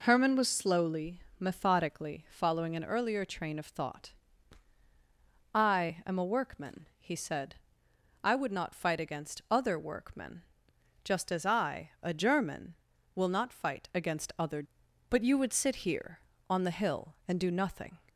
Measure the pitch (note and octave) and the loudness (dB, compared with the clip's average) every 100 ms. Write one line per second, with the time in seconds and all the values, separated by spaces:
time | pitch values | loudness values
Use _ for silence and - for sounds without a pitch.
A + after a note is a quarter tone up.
0 | - B3 C4+ C4 B3 - G3 F3 E3 D#3+ | 6 6 6 4 2 0 2 4 2 -2
1 | D#3 F3+ - - F#3 F3+ G3 F3+ D#3+ - | -6 -10 -18 -6 -4 0 2 4 2 -4
2 | D#3 D#3 - - F3 E3 E3 E3 - A#3 | -10 -10 -16 -2 0 2 -2 -4 -2 -2
3 | A#3+ G#3 F#3+ - D#3+ D3+ D3+ - C3+ - | 0 -2 -4 -6 -6 -6 -8 -6 -6 -6
4 | - - _ _ _ - _ _ _ _ | -20 -20 _ _ _ -20 _ _ _ _
5 | _ _ _ _ _ G#3+ G#3+ F#3+ E3+ E3 | _ _ _ _ _ 2 4 4 0 -4
6 | - F#3 F3+ B3 C4 - C#3+ - D3+ _ | -4 -2 0 0 -2 -8 -12 -12 -20 _
7 | - E3+ - D3+ C3+ - _ _ _ _ | -8 -8 -4 -6 -6 -14 _ _ _ _
8 | _ _ G3 C4 C4+ F#3+ E3+ - F3+ E3 | _ _ 2 2 0 -2 -4 0 0 0
9 | D#3 D3 D3+ - _ A#3 B3+ D#3+ D#3 - | -2 -6 -8 -12 _ 2 2 -2 -4 -10
10 | - - D2+ - - _ _ _ _ _ | -10 -14 -14 -14 -20 _ _ _ _ _
11 | - F#3 - E3+ F#3 A3+ D#3 C3 D#3 _ | -2 -2 0 -2 2 2 0 -4 -12 _
12 | - D#3 G3+ D4 F3+ C#3 - - _ _ | -6 0 4 4 2 -6 -12 -18 _ _
13 | _ - F#3 F#3+ B3 - D#3 C3+ - F3+ | _ -2 0 2 -2 -4 -4 -4 -4 -4
14 | E3 D#3 - - D#3+ D3+ - _ _ _ | -2 -4 -6 -4 -2 -4 -8 _ _ _
15 | _ A#3+ A#3 C4+ B3+ - C#4 C4 F#3 D3 | _ 2 4 4 4 2 0 0 -2 -2
16 | - E3 _ _ _ F#3 F3+ E3+ G3+ C3 | -6 -16 _ _ _ 2 2 0 0 0
17 | - - - F3+ F3+ F3 F#3+ - - F3+ | -6 -14 -4 0 2 2 -2 -4 -14 -14
18 | _ | _